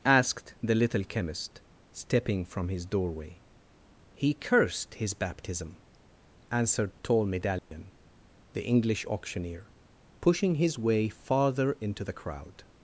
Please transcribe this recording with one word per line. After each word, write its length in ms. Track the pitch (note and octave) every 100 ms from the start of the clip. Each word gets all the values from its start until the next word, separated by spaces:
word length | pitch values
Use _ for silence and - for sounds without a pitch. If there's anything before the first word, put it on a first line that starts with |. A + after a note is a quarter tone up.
asked 500 | C3+ C3+ B2 - - -
the 100 | A2
Little 300 | A2+ A#2 G#2
Chemist, 580 | F#2+ A2 E2+ D2+ - - - - -
stepping 520 | - - B2 - G2
from 260 | E2+ - F2+
his 180 | F#2 F2
doorway." 560 | G2+ F2+ D#2+ D#2 E2 - - - - - - -
He 200 | - C#3+
cursed 640 | C#3+ - B3 G2+ - -
his 180 | - G#2+
baptism," 640 | - F#2 - - F2+ D#2+ - - - - - - - -
answered 420 | A#2+ A#2 - G2+ -
tall 240 | - A2+ G#2
Medallion, 640 | F#2 G2 F#2 - D#2 F#2+ - - - - - -
the 120 | -
English 400 | - A#2+ A2+ G#2+
auctioneer, 640 | - G#2+ - - F2 E2 - - - - - -
pushing 360 | F3 F3 G3
his 240 | D#3 E3+ B2+
way 280 | A2 A2 A2
farther 680 | - - C3 C#3 C3 C3+
into 300 | - G#2 G2
the 140 | F#2+ -
crowd. 480 | F2+ C#2+ D2 - - -